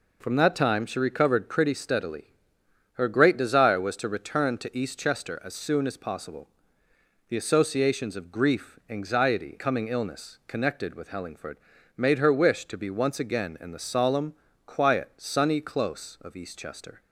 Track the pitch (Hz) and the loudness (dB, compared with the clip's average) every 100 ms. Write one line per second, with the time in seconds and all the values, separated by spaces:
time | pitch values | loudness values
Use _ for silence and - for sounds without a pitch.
0 | _ _ 117 127 170 175 131 107 117 127 | _ _ -2 2 2 4 2 2 -2 -2
1 | 127 - 147 120 - - 151 131 - 123 | -2 2 4 4 2 0 0 0 -2 -2
2 | 85 76 _ _ _ _ _ _ _ - | -2 -10 _ _ _ _ _ _ _ -4
3 | 123 104 160 131 123 135 127 92 98 - | 0 6 6 6 2 6 6 6 0 -4
4 | 113 101 - 151 139 117 - 127 135 - | -6 -6 -4 0 0 -2 -6 -4 -6 -2
5 | 151 131 - 85 92 - - 147 135 - | -2 -2 -6 -10 -10 -10 -2 0 0 -6
6 | 117 95 - 76 73 _ _ _ _ _ | -8 -8 -8 -14 -16 _ _ _ _ _
7 | _ _ _ 117 - 156 151 135 135 131 | _ _ _ -6 2 4 4 2 2 0
8 | 117 95 87 101 143 117 - - _ 110 | -6 -8 -10 0 2 2 -4 -20 _ -10
9 | 95 120 131 104 76 - 135 127 110 123 | -2 0 2 0 -4 -6 -2 -2 -2 -4
10 | 104 71 - - - 113 135 - 87 82 | -4 -8 -18 -20 -10 -2 -2 -2 -8 -8
11 | 82 98 87 76 78 71 _ _ _ - | -10 -8 -10 -10 -14 -14 _ _ _ -2
12 | 127 143 147 135 165 - - 95 98 98 | 0 4 4 6 4 2 -8 -8 -6 -2
13 | 135 - 120 117 92 80 87 85 - 123 | -2 -2 -4 -4 -4 -8 -12 -12 -4 0
14 | 127 139 151 - _ _ - - 139 110 | 2 0 -4 -10 _ _ -10 2 4 4
15 | - _ - - 147 151 - - 104 76 | -2 _ -4 0 0 0 -4 -2 -2 -4
16 | - - - 92 87 - - - - - | -16 -16 -16 -14 -14 -12 -14 -14 -18 -20
17 | _ | _